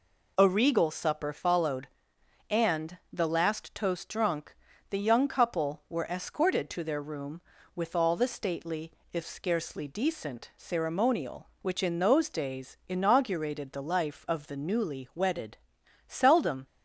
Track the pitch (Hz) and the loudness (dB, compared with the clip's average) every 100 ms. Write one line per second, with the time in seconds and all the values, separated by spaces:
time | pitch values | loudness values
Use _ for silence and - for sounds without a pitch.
0 | _ _ _ - 196 190 269 220 160 - | _ _ _ 4 4 6 4 4 0 0
1 | 160 151 147 147 180 175 160 131 135 _ | -2 -2 -6 -2 2 2 2 -2 -8 _
2 | _ _ _ _ _ 220 220 156 160 180 | _ _ _ _ _ 0 2 0 -6 -12
3 | _ 175 160 165 180 214 - - 202 180 | _ -4 0 2 0 -2 -10 -4 -2 -2
4 | - 220 214 151 - - _ - _ 196 | -6 -2 -2 -2 -8 -20 _ -20 _ -2
5 | 208 233 269 - 240 180 143 156 _ 170 | 2 4 4 2 2 2 -2 -4 _ -4
6 | - 180 - - 349 240 143 - 156 147 | -4 -6 -8 0 2 2 -4 -6 -4 -4
7 | 147 147 143 165 _ _ - - 165 175 | -4 -6 -6 -10 _ _ -14 -6 -4 2
8 | 165 175 254 - 196 170 165 160 165 _ | 2 2 0 0 -4 -4 -4 -6 -6 _
9 | _ 170 - - 185 170 - 190 143 196 | _ -6 -6 -6 -2 -2 -2 -8 -8 -2
10 | 285 - 147 120 - _ - 170 160 170 | -2 -2 -8 -8 -12 _ -4 -2 -2 2
11 | 240 220 131 131 - _ 190 180 180 170 | 2 0 -4 -12 -18 _ -6 -2 -2 2
12 | 190 294 - 165 139 131 131 - - 185 | 4 4 2 -4 -4 -6 -12 -20 -6 0
13 | 196 254 247 170 151 147 139 139 143 180 | 4 4 4 -2 -2 -4 -6 -8 -2 0
14 | 151 - - 165 143 139 151 226 190 135 | -2 -6 -4 -4 -4 -6 -2 0 -2 -4
15 | 127 160 190 165 107 - _ _ _ _ | -10 -2 -2 -2 -8 -14 _ _ _ _
16 | _ - 254 330 196 131 131 _ | _ 4 6 6 4 -2 -10 _